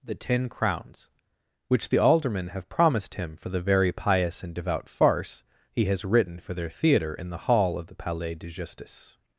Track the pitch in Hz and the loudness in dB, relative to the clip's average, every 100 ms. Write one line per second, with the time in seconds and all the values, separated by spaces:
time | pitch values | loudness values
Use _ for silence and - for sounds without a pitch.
0 | - 101 - 123 127 - 107 82 - - | -8 -8 0 0 0 -2 -2 -2 -6 -20
1 | - _ _ _ _ _ _ 127 - 113 | -20 _ _ _ _ _ _ 0 2 4
2 | 113 160 147 101 87 92 - - 165 117 | 6 4 2 -4 -4 -8 -8 2 2 2
3 | - - 85 80 - 92 92 98 92 - | -4 -6 -6 -8 -4 -2 2 4 4 0
4 | 104 95 87 - 90 82 87 80 - - | 2 2 2 -4 -8 -6 -4 -4 -6 2
5 | 151 82 - - _ _ _ - 98 98 | 4 4 -4 -14 _ _ _ -2 0 0
6 | 95 113 90 85 - 87 82 - 165 120 | 2 0 0 -6 -10 -6 -6 -2 2 2
7 | 80 - 90 85 - 117 92 82 82 - | 0 -6 -8 -6 2 2 2 -2 -8 -8
8 | 90 82 85 82 87 82 85 - - - | -6 -4 -4 -6 -10 -8 -10 -10 -16 -18
9 | - _ _ | -20 _ _